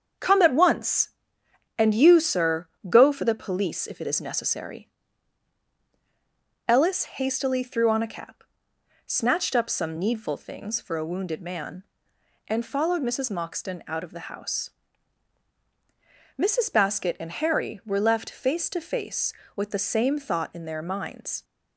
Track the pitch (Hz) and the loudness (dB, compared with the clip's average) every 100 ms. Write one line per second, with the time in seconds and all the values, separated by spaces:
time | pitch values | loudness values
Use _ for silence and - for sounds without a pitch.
0 | _ _ - 392 - 254 349 190 - - | _ _ 2 6 6 6 4 4 -2 -2
1 | - _ _ _ _ _ _ - 220 214 | -4 _ _ _ _ _ _ 2 2 6
2 | 311 339 - 185 165 160 170 _ 180 220 | 8 8 6 0 0 -2 -6 _ 4 8
3 | 285 285 226 220 - 185 190 - - - | 8 6 -2 -2 -4 -2 0 -2 -8 -6
4 | 156 - 143 - - - 90 - - _ | -4 -4 -4 -4 -4 -6 -8 -12 -16 _
5 | _ _ _ _ _ _ _ _ _ _ | _ _ _ _ _ _ _ _ _ _
6 | _ _ _ _ _ _ - 240 339 370 | _ _ _ _ _ _ 2 4 4 0
7 | - - 262 - 269 254 247 233 226 220 | -8 -4 -4 -2 -2 -2 -2 0 2 2
8 | 226 - - - _ _ _ _ _ _ | -2 -8 -16 -20 _ _ _ _ _ _
9 | - - 226 339 - 247 226 - 160 160 | -8 -2 0 0 0 0 0 -4 -4 0
10 | 196 226 170 143 - - - - - 160 | -2 -2 -4 -6 -8 -10 -8 -8 -4 -4
11 | 160 180 180 160 170 180 127 180 - _ | -4 -4 -4 -6 -6 -8 -8 -12 -18 _
12 | _ _ _ _ - 226 233 277 330 349 | _ _ _ _ -4 -4 -2 -2 0 0
13 | 240 247 262 185 165 - - 180 - 160 | -2 -4 -4 -4 -6 -8 -8 -10 -6 -6
14 | 160 170 - - - - - _ _ _ | -6 -12 -12 -10 -8 -8 -8 _ _ _
15 | _ _ _ _ _ _ _ _ _ _ | _ _ _ _ _ _ _ _ _ _
16 | _ _ _ - 381 - - 220 196 - | _ _ _ -2 0 0 2 2 2 0
17 | 180 - 165 - 320 233 - - 214 196 | -4 -4 -8 -4 0 0 -2 -8 -4 0
18 | 214 226 - - 254 339 - 349 - 165 | 2 0 -4 -4 -2 -2 -4 -6 -4 -6
19 | - - - - - - 208 196 - 220 | -6 -6 -6 -8 -14 -8 -4 -4 -2 0
20 | 247 294 - 170 160 175 160 156 170 196 | 0 -2 -2 -4 -4 -8 -8 -6 -4 -6
21 | 170 - - - _ _ _ | -6 -10 -10 -10 _ _ _